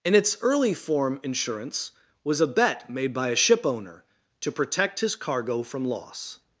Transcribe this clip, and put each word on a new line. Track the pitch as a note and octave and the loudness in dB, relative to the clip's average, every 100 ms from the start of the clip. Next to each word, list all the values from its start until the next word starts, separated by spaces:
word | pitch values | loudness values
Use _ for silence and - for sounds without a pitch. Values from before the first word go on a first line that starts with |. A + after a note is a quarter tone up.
In | F3 | 6
its | G3+ G3+ - | 4 4 0
early | B3 C#4+ B3 | 2 4 2
form | D#3+ - D3+ C3+ C3+ | 0 0 2 2 -2
insurance | C#3 B2+ - G#2+ B2 - - _ _ _ | -4 -4 -4 -4 -6 -8 -10 _ _ _
was | D3 D3+ | -2 2
a | D#3 | 2
bet | B2 A#3+ - - | 4 2 0 -8
made | B2+ C3+ | -4 -2
by | B2+ B2+ | -2 0
a | |
ship | A#2+ - A3+ D3+ | 2 4 4 4
owner | A#2 F#2+ E2+ _ _ _ _ | -2 -8 -18 _ _ _ _
to | D3+ | -6
protect | C#3 C#3 - F#3+ - | -2 -2 0 -2 0
his | A3 | -4
cargo | - - C3 A#2 A#2+ | -4 -4 -4 -2 -4
from | A#2+ C3+ | -4 -4
loss. | B2+ A2 D#2 - - - _ _ | -4 -4 -8 -14 -14 -16 _ _